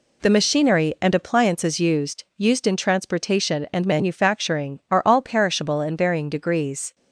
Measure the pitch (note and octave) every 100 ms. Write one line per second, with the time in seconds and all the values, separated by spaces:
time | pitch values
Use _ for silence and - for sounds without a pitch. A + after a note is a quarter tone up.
0 | _ _ G#3 G#3 - C#4+ C#4+ F3 D#3 -
1 | F#3 F3+ - A#3 A3 E3+ E3+ D#3 E3+ D#3
2 | C#3+ - - - G#3 B3 G#3+ F#3 - F#3+
3 | - F3 - G3 - D3+ D3 F3+ F#3 D#3
4 | F#3+ - F#3+ G#3 - D#3 C#3 C#3 _ F#3
5 | - B3 C4 A3+ G3 - D#3 D3 D3+ E3
6 | F3+ E3+ D3 D3 E3+ E3+ C#3 C#3 - _
7 | _